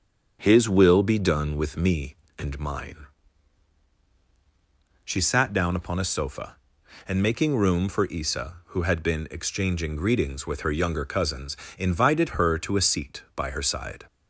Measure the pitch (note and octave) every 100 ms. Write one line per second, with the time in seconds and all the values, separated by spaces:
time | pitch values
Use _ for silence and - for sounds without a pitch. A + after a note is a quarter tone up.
0 | _ _ _ _ G2+ A2+ A2 F#2+ F2+ F#2
1 | G2+ A2 F2 D2+ D2+ D2 D2+ - F2+ D#2+
2 | C2+ - _ - C#2+ C#2 D2 C2 A1+ -
3 | C#2+ _ _ _ _ _ _ _ _ _
4 | _ _ _ _ _ _ _ _ _ _
5 | - G2+ - B2+ C3 G2+ F2 F2+ - F2
6 | F#2+ - C2+ - - - _ _ _ -
7 | - F#2+ G#2 A#2+ D#3 C3 F#2+ F2 G2 G2+
8 | F#2+ E2 C#2+ - C2 - _ F#2 F2 E2+
9 | E2 D#2+ D#2+ E2 - - F#2+ F2 D#2+ D2+
10 | G2 B2 C#2+ C2+ - D2 D#2+ D2+ F2 D2+
11 | C#2+ G2 D#2+ C2+ C2+ - - - F#2+ F2
12 | B2+ D#3 E3 - E2+ D#2+ - G2 - E2
13 | C#2 - - - C2+ C#2 C#2 B1 G1+ G1+
14 | - _